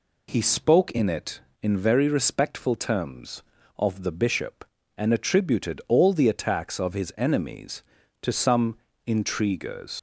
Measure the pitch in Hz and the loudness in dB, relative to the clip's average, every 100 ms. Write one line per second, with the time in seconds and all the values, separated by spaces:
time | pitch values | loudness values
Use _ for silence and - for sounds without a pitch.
0 | _ _ - 123 - - - 170 185 120 | _ _ -4 -2 0 0 6 4 4 0
1 | 101 78 - - _ _ 107 98 107 123 | 0 0 -6 -14 _ _ -2 0 2 2
2 | 147 143 - - 139 - 131 117 - 104 | 2 0 0 0 -2 -2 -2 -2 0 -2
3 | 76 64 58 - _ _ _ - 104 92 | -2 -10 -16 -18 _ _ _ -2 -2 0
4 | 92 85 117 - - _ - _ _ - | -6 0 0 0 -6 _ -20 _ _ -4
5 | 107 117 - 185 180 107 - 80 - 120 | 0 0 2 0 2 -2 -2 -8 2 4
6 | 190 175 123 - - 90 - - 92 95 | 4 4 2 2 -2 -4 -4 -4 -4 -2
7 | 90 - 131 131 69 53 50 - _ _ | -6 -4 0 0 -2 -10 -14 -16 _ _
8 | _ _ - - - 120 117 107 _ _ | _ _ -4 0 2 4 2 -4 _ _
9 | - 110 101 - 107 92 57 50 50 - | -2 0 0 0 0 0 -6 -10 -12 -12